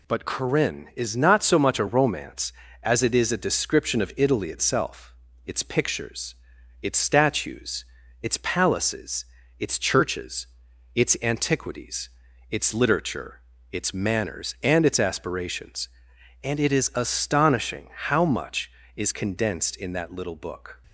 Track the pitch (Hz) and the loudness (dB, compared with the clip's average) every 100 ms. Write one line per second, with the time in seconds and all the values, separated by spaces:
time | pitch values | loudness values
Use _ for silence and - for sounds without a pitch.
0 | _ 113 - - 127 147 131 73 73 - | _ -4 -4 -4 0 2 2 -2 -12 -6
1 | 117 113 156 214 - 165 139 - 101 120 | -4 2 4 4 6 6 6 2 0 2
2 | 131 80 69 - - - - - 110 120 | 2 0 -10 -10 -10 -10 -20 -8 0 2
3 | 123 123 113 117 95 - - 151 - 120 | 4 4 2 -2 -2 -4 2 0 2 -2
4 | 95 - 139 123 85 78 - 123 85 - | -2 0 2 2 0 -2 -2 0 -2 -8
5 | - - - - - - - 160 - - | -20 -20 -20 -16 -10 -8 -2 -2 -2 -6
6 | 60 - - - - - - - 101 - | -8 -12 -14 -14 -20 -20 -20 -8 -4 -2
7 | - 147 151 - - 62 - - - - | 2 4 4 0 -6 -10 -10 -12 -12 -20
8 | - - - - - 175 180 92 - - | -20 -10 -6 -4 -2 2 2 2 -2 -6
9 | - - - - _ - 107 - - 131 | -10 -10 -10 -20 _ -10 -6 -4 2 2
10 | - - 65 - - - - _ - 120 | 2 -4 -8 -12 -12 -20 -20 _ -6 0
11 | 117 - 117 117 - 160 - 76 65 - | 2 2 0 -2 0 -2 -4 -12 -12 -12
12 | - - - - - 107 - 110 120 90 | -12 -16 -20 -20 -8 -4 -2 2 4 4
13 | - 71 62 - _ _ _ 90 - 95 | 0 -10 -12 -16 _ _ _ -8 -6 -2
14 | 104 113 95 - - - 120 160 156 - | 0 2 -2 -6 -10 -2 2 4 4 2
15 | 98 - 90 90 90 - - - - - | 0 -2 -6 -4 -4 -8 -10 -12 -12 -14
16 | - _ - - 135 147 147 139 123 123 | -20 _ -20 -10 -6 0 2 2 2 -2
17 | 123 - - 147 156 120 - 73 78 - | -2 -4 2 4 6 4 0 -10 -14 -10
18 | - 147 175 104 71 - - - - - | 0 2 4 2 -2 -8 -8 -16 -18 -4
19 | 107 - 107 90 110 85 - - 95 90 | -4 -2 -6 0 -2 0 -6 -6 -6 -6
20 | 82 90 87 80 85 65 - - - | -8 -8 -8 -8 -10 -12 -16 -20 -20